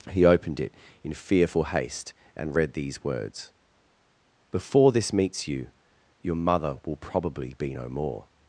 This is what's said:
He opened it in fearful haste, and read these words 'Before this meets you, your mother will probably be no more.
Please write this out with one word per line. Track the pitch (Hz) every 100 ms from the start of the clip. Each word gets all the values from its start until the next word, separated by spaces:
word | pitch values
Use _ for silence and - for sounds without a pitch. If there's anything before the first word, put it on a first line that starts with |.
| -
He | 95
opened | 87 87 - 71
it | - - - _
in | 80
fearful | 78 - 95 85 85
haste, | 76 80 62 - - _ _
and | - 76
read | 76 78
these | 78 69 -
words | - 64 52 - - _ _ _ _ _ _ _ _ _ _
'Before | 92 - 139 135
this | 117 101
meets | 98 95 -
you, | - 67 60 _ _ _ _ _
your | 87 82
mother | 87 87 76 67
will | -
probably | 76 - 92 85 69 65 67
be | 71
no | 64 62
more. | 67 73 53 - _